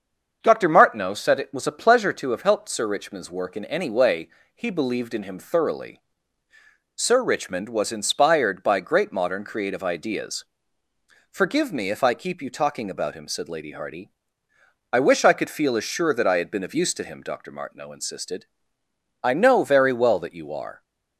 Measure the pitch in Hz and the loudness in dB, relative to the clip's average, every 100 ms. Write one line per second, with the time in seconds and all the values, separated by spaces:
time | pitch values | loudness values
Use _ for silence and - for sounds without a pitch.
0 | _ _ _ _ 214 220 175 170 233 113 | _ _ _ _ 2 4 6 8 8 4
1 | 92 104 - 135 - 131 147 - 226 240 | -6 -2 0 0 0 -6 -6 0 4 4
2 | 196 - 135 110 190 208 - - 110 101 | 2 -4 -4 0 0 0 -4 -6 -4 -4
3 | - 98 87 90 92 107 104 156 160 107 | -6 -14 -10 -8 -8 -8 -8 -6 -2 2
4 | 123 85 80 _ _ _ 233 175 131 123 | 4 2 -6 _ _ _ -6 -2 -2 -2
5 | 120 117 98 92 - 170 135 71 60 - | -4 -8 -8 -12 -2 0 0 -4 -10 -18
6 | _ _ _ _ _ _ _ _ _ - | _ _ _ _ _ _ _ _ _ -8
7 | - 247 202 104 - 90 107 113 101 110 | 0 2 2 -2 -2 -6 -2 -2 -2 -4
8 | 101 - 147 160 110 92 110 98 90 170 | -4 2 4 4 2 0 0 0 2 0
9 | 208 98 90 95 101 113 98 92 92 87 | 0 -2 -2 -4 -8 -6 -6 -4 -4 -4
10 | 113 85 58 - - _ _ _ _ _ | -6 -6 -6 -12 -14 _ _ _ _ _
11 | _ _ _ - 190 285 294 143 95 104 | _ _ _ -2 0 0 -2 -4 -4 0
12 | 127 117 180 175 131 - 147 - 104 80 | 0 0 -6 -8 -10 -4 -4 -4 -8 -4
13 | 76 78 73 - 85 82 76 71 73 78 | -6 -6 -12 -10 -8 -10 -12 -12 -12 -12
14 | 101 _ _ _ _ _ _ _ _ 123 | -18 _ _ _ _ _ _ _ _ 2
15 | 147 269 202 170 170 - 143 113 - - | 4 6 4 4 -2 -2 0 0 -4 -2
16 | 170 120 98 90 85 104 92 147 170 - | -2 2 2 2 0 -6 -4 -4 -2 -4
17 | 87 71 67 73 - 71 71 71 71 73 | -8 -12 -10 -12 -12 -12 -14 -14 -16 -10
18 | - 73 - 87 _ _ _ _ _ _ | -10 -10 -10 -10 _ _ _ _ _ _
19 | _ _ 123 139 247 240 139 139 131 120 | _ _ 0 4 6 6 6 4 4 4
20 | 120 92 80 85 73 73 55 50 _ _ | 4 4 -2 -10 -10 -8 -10 -14 _ _
21 | _ | _